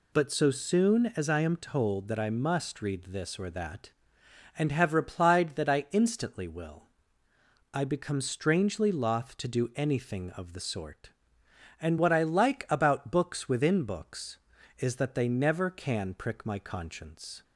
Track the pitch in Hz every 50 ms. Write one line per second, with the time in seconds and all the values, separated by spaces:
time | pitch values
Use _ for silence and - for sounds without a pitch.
0 | _ _ _ 151 143 135 - - 156 143 131 - - - - 175 185 196 214 233
1 | 240 220 - 165 147 151 156 151 160 165 175 - - - - 143 113 104 98 98
2 | 98 101 113 110 107 107 110 117 131 160 180 156 - - - - 107 101 95 87
3 | 90 92 92 98 87 - - - 95 90 85 90 85 78 78 - - - _ _
4 | _ _ _ _ _ - - - - - _ - 160 151 139 160 175 156 156 160
5 | 151 - - - 170 170 175 180 175 160 139 156 151 143 139 147 - _ - 208
6 | 233 226 - - - - - - 92 85 80 87 85 78 76 - - _ _ _
7 | _ _ _ _ _ _ _ _ _ _ _ _ _ _ - 139 139 135 151 135
8 | - - 147 139 131 - - - - 156 160 180 196 208 - - 214 208 185 147
9 | 120 110 113 117 120 - - - - 120 117 120 120 - - - 147 151 143 120
10 | - - 107 95 90 90 - - 90 87 85 90 - - - 95 80 73 73 _
11 | - - _ _ _ _ _ _ _ _ _ - - - - _ 160 165 165 156
12 | 170 175 165 160 160 160 160 185 226 277 269 - - - 156 139 160 147 139 -
13 | - 110 - 175 175 - - - - - 131 117 139 160 196 190 139 101 95 78
14 | 73 _ - - - - - _ _ _ _ _ - - _ - 135 127 123 -
15 | 139 127 - 131 120 120 123 123 139 151 160 170 185 180 180 - - 143 120 107
16 | 95 92 95 - - 120 110 - - 117 101 98 _ - - 92 82 82 - -
17 | 80 76 76 - - - - - _ _ _